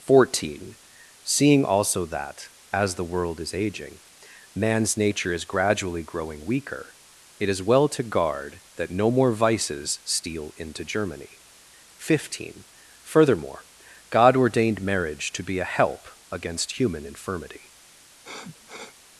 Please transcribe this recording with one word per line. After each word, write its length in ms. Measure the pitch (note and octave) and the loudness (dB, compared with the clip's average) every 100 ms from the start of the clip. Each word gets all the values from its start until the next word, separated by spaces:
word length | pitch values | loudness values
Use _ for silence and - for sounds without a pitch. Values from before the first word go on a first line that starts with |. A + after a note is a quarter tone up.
Fourteen 760 | - C3+ A#2+ - D#2 D2 F#2+ - - - - - | 8 8 8 2 -6 -10 -16 -18 -20 -20 -20 -16
Seeing 420 | - - C#3+ C#3+ | -4 4 6 6
also 440 | - G2 G#2 G2 E2 | 6 2 2 -2 -4
that, 420 | D#2 C#2+ - - - - | -6 -8 -14 -20 -20 -6
as 220 | G2 G2+ | -2 -2
the 100 | F#2 | -2
world 340 | F2 F2+ F2 D#2+ | -4 -2 -4 -6
is 140 | D#2+ | -6
aging, 460 | E2+ G#2 F#2 C#2+ - - - - - - | -4 -4 -6 -14 -18 -20 -20 -20 -20 -12
man's 420 | F#2+ A2 A2+ A2 - | -2 0 2 0 2
nature 340 | G#2 G2+ F#2 | 0 0 -4
is 140 | E2+ | -4
gradually 560 | - G2 G2 G#2 F#2+ E2+ | -2 0 0 0 -2 -6
growing 420 | D#2 E2+ D#2+ D2+ | -8 -8 -8 -10
weaker, 520 | D#2+ C3 - B1+ - - - - - - | -4 -4 -4 -14 -14 -20 -20 -20 -20 -4
it 120 | G2 | -2
is 120 | F#2+ | -2
well 260 | F#2+ C3 D3 | 4 4 4
to 120 | - | 0
guard 600 | A#2 G#2 E2 C#2 D2 F2 - - | -2 0 0 -2 -10 -16 -18 -8
that 140 | E2 | -6
no 220 | F2+ A2 | 0 2
more 220 | B2+ C3 | 4 2
vices 680 | G#2+ A2+ A2 - C#2+ D2+ - | 4 2 2 -2 -6 -6 -8
steal 480 | - - E2 D#2+ D2+ | -4 -6 -6 -10 -10
into 300 | - D#2+ D2+ | -12 -12 -10
Germany. 560 | D#2 A2 G2 C#2 - - - - - - - - | -6 -4 -4 -8 -16 -20 -20 -20 -20 -20 -20 -18
Fifteen 680 | - D#3 - - D#2+ F2 - - - - | 0 0 0 -12 -12 -14 -20 -20 -20 -20
Furthermore, 640 | - D#3+ D3 F#2+ C#2 C#2+ - - - - - | 2 6 6 4 -2 -14 -18 -20 -20 -20 -2
God 280 | A2+ B2 C3 | 6 8 8
ordained 440 | B2 A#2+ A2+ G2+ | 2 4 2 0
marriage 520 | G2 G2 E2 C#2+ - | -2 -2 -2 -6 -8
to 100 | - | -8
be 160 | F#2 F#2 | -6 -4
a 60 | |
help 420 | F2 - G2+ C2 - - - | -4 2 0 0 -16 -20 -12
against 480 | F2+ F2 E2+ - - | -8 -6 -6 -8 -2
human 260 | B2 D#2+ | -2 -2
infirmity. 680 | C#2 C#2+ - F#2 C#2+ - - - - - - - - - F#3 - - - - - - | -10 -12 -8 -8 -10 -18 -20 -20 -20 -20 -20 -20 -18 -16 -16 -20 -20 -18 -18 -20 -20